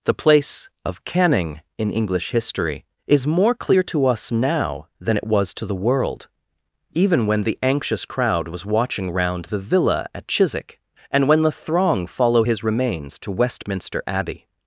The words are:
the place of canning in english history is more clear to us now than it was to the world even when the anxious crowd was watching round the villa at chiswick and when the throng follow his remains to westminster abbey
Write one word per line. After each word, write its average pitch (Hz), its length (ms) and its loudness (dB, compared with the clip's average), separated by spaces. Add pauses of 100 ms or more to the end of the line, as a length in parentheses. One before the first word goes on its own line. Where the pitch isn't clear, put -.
the 120 80 2
place - 560 2 (140)
of - 220 -6
canning 104 560 0 (160)
in 107 140 -2
english 92 400 -2
history 85 540 -2 (220)
is 135 200 4
more 185 260 2
clear 190 320 2
to 147 220 0
us 120 260 0
now 113 560 -2 (120)
than 104 160 0
it - 100 -4
was 104 280 2
to - 120 -8
the 95 80 -2
world 95 540 -2 (640)
even 175 340 2
when 107 180 2
the 113 180 -2
anxious 131 420 -2
crowd 92 440 -2
was 85 180 -8
watching 104 440 0
round 90 360 -2
the 104 120 -4
villa 104 560 0
at - 140 -10
chiswick - 520 -2 (320)
and 139 160 2
when 156 140 4
the 156 100 2
throng 156 540 0
follow 120 380 2
his 110 220 0
remains 107 560 -2
to 101 120 -8
westminster 98 760 -4
abbey 87 420 -4 (180)